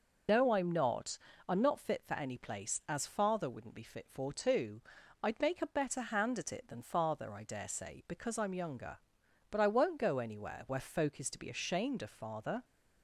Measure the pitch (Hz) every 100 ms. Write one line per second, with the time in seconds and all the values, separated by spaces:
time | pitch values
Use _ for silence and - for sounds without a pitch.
0 | _ _ - 220 262 208 175 170 127 107
1 | - - - - - 185 269 - - 190
2 | - - 139 123 - 101 104 - - 143
3 | - - 208 220 151 113 110 117 113 -
4 | - - 135 - 254 247 113 107 - -
5 | - - 214 226 294 349 302 294 269 -
6 | 226 214 226 240 - - - 233 - 180
7 | 160 147 104 101 107 104 - - 87 80
8 | - 175 233 226 202 180 170 127 101 -
9 | _ _ _ _ _ 214 208 226 349 311
10 | 214 135 117 104 104 131 139 131 - -
11 | 151 - - - - - - 180 254 240
12 | 107 - 110 110 143 240 - _ _ _